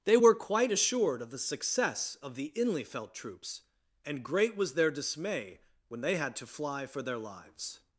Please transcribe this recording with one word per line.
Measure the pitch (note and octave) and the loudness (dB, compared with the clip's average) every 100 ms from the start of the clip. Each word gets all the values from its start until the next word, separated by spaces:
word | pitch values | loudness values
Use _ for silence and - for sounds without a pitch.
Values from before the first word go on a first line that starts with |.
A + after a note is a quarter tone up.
They | - A#3 | 8 10
were | A#3 | 10
quite | A3 - G#3+ B3 | 8 2 2 2
assured | G3 - B3 F#3+ B2 | 2 2 2 2 0
of | A#2 | -6
the | B2 | -8
success | - C#3+ - - G#3+ C3 - - | -6 -6 -2 0 0 -2 -8 -8
of | C#3 B2 | -12 -8
the | D3 - | -6 -2
Inlyfelt | A#3+ D#3+ A2 C3 G#2+ | 0 0 -4 -8 -10
troops, | - A#2 F2+ - - _ _ _ _ D3 | -12 -12 -12 -12 -14 _ _ _ _ -8
and | C#3+ | -8
great | A#2+ F3+ A3+ G#3 | -2 2 2 0
was | F#3 | -2
their | C#3 D#3+ | 2 2
dismay | C#3+ - D3+ F#3+ E3+ G2 F2+ _ _ _ | 2 -6 -6 -4 -4 -6 -16 _ _ _
when | A#2 | -6
they | C#3+ F3+ | -2 -2
had | C#3+ A2+ | -2 -6
to | B2 | -12
fly | - D3 C#3 C3+ | -8 -6 -6 -6
for | C#3+ | -6
their | B2+ A#2+ | -6 -6
lives. | G#2+ F#2 F2+ - - - _ | -8 -14 -18 -14 -12 -12 _